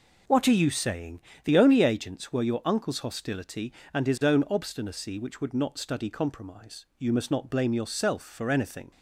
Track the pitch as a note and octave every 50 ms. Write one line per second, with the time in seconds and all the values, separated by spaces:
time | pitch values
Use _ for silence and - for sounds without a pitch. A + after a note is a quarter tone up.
0 | _ _ _ _ _ _ C#4 B3+ - B3+ A#3+ F#3+ E3+ C#3+ - - - A#2+ F#2 E2+
1 | E2+ E2+ E2+ E2+ _ - - - _ - D3 E3+ A#3+ C#4 C4+ B3 F3 B2 A2 G2+
2 | - F2+ F#2 - - - - B2 A#2 A#2 A#2 A#2 - D#3+ G3+ A3 - - C3+ -
3 | - A#2+ - - _ - G#2 F#2 F2+ - - G#2+ G#2+ B2 _ - - - - C#3+
4 | C3 C3 C3 A#2+ C#3+ D3 D3+ C#3+ C#3+ - G3+ G3 - - - - A2 G#2 F2+ -
5 | - A2 F#2+ G2+ A#2 - - - D3 A#2+ - B2 C#3+ - _ - - - B2+ A2+
6 | A2+ G#2 - - D#3+ C#3+ - - G#2 F#2 F#2 G#2+ A2 A2 - - - _ _ _
7 | B2+ A#2+ A#2 A#2+ A#2 - C#3+ B2+ - B2+ - C3 C3 A#2+ A#2 A#2 A2 - - -
8 | - G#3 C#3+ F2+ - - - - A2+ A#2+ C#3 C#3+ G#2+ - - F#2 F#2 F2 _ _